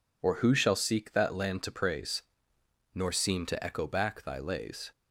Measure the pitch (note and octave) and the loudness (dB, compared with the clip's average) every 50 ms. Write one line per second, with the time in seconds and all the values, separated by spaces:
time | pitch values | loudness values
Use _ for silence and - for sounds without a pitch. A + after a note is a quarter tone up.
0 | _ _ _ _ - F#2 F2 - - A#2 C3+ C#3 - A2 G2 - - - A2 A2 | _ _ _ _ 0 0 2 4 4 6 6 6 6 4 4 2 2 0 0 0
1 | - - - G2+ G#2 - F2 F#2 G2 G2 F#2 F#2+ - - - - - F#2 D#2+ C2 | -2 0 2 2 2 2 0 -2 -2 -2 -2 -2 -6 -8 -4 0 0 0 0 -2
2 | - - - - _ _ _ _ _ _ _ _ _ _ _ _ _ _ _ F#2+ | -4 -6 -8 -8 _ _ _ _ _ _ _ _ _ _ _ _ _ _ _ -2
3 | F#2 F2+ E2+ - - G2+ F#2+ F2+ E2+ - E2 - - - - - D#2+ D2 - F#2 | -2 0 0 0 0 0 0 0 -2 -4 -4 -4 -4 -6 -4 -4 -4 -2 0 -2
4 | G#2 G#2+ - - - - C2+ C2+ C2+ D#2+ F#2 D2+ A1 G1+ - - - - _ _ | -2 -2 -4 -8 -10 -8 -8 -6 -4 -4 -4 -4 -6 -10 -10 -12 -14 -14 _ _
5 | _ _ | _ _